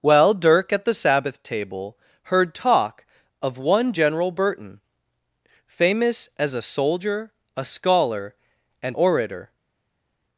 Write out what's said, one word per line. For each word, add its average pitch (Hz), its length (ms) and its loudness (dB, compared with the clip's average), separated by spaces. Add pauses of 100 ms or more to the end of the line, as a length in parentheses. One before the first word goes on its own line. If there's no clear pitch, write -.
Well, 151 300 6
Dirk 170 400 4
at 196 120 -4
the 226 100 0
Sabbath 139 480 0
table 101 520 -8 (280)
heard 185 320 0
talk 135 500 0 (360)
of 127 180 -6
one 208 340 0
General 165 380 0
Burton, 160 480 -6 (880)
famous 220 640 0 (100)
as 147 160 -2
a 120 60 -4
soldier, 180 720 -4 (220)
a 135 80 -8
scholar, 127 720 -2 (460)
and 131 160 -8
orator. 117 580 -2 (880)